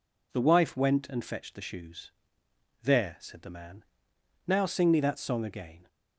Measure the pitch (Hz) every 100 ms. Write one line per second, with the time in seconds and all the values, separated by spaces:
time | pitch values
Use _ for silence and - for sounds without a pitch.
0 | _ _ _ 131 127 175 165 - 135 139
1 | 139 127 - 110 - - - 90 85 85
2 | - _ _ _ _ _ _ _ 113 131
3 | 92 82 - 87 92 87 87 98 _ _
4 | _ _ _ _ - 196 190 - 175 160
5 | 139 - - 120 107 98 82 85 - _
6 | _